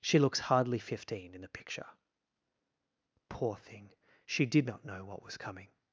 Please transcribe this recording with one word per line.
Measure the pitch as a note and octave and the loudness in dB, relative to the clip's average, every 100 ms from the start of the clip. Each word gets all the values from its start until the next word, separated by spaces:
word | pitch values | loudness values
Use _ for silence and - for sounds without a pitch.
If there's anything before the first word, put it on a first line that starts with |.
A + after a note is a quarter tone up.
She | - D#3+ | 6 6
looks | C#3 - - | 6 2 4
hardly | B2+ B2 A#2 | 4 4 -2
fifteen | - A2 - G#2 F2+ | -2 -8 -6 -8 -8
in | F#2 | -14
the | F#2 | -14
picture. | - - - - - _ _ _ _ _ _ _ _ _ _ _ _ _ | -16 -10 -10 -10 -18 _ _ _ _ _ _ _ _ _ _ _ _ _
Poor | - A#2+ | -4 -4
thing! | G2+ - G#2+ G2+ _ _ _ | -4 -14 -20 -20 _ _ _
She | - - C3 | -6 0 4
did | D3+ | 4
not | B2 G2 | 2 -8
know | - F#2+ | -12 -12
what | F#2+ G2 | -10 -14
was | - - | -12 -10
coming." | A2+ F#2+ G2 _ _ | -10 -10 -18 _ _